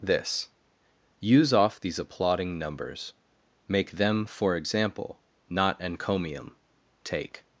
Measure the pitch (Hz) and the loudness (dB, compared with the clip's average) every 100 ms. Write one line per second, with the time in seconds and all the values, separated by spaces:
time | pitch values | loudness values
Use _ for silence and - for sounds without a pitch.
0 | 73 90 - - - _ _ _ _ _ | 2 0 0 -6 -8 _ _ _ _ _
1 | _ _ 104 131 151 113 107 - 92 82 | _ _ 6 6 8 6 4 2 -6 -6
2 | - - 90 90 90 82 78 71 67 - | -8 -2 2 2 0 -4 -6 -6 -10 -10
3 | - _ _ _ _ _ - 98 92 - | -14 _ _ _ _ _ -2 -2 -2 0
4 | 104 107 107 - 98 87 76 107 107 - | 2 2 -2 -2 0 0 -2 0 0 -4
5 | - - _ _ _ 87 95 - 90 87 | -12 -14 _ _ _ 0 0 0 -6 -4
6 | - 98 85 71 - - _ _ _ _ | -2 -2 -2 -8 -12 -20 _ _ _ _
7 | - 80 - - _ _ | -6 -6 -6 -14 _ _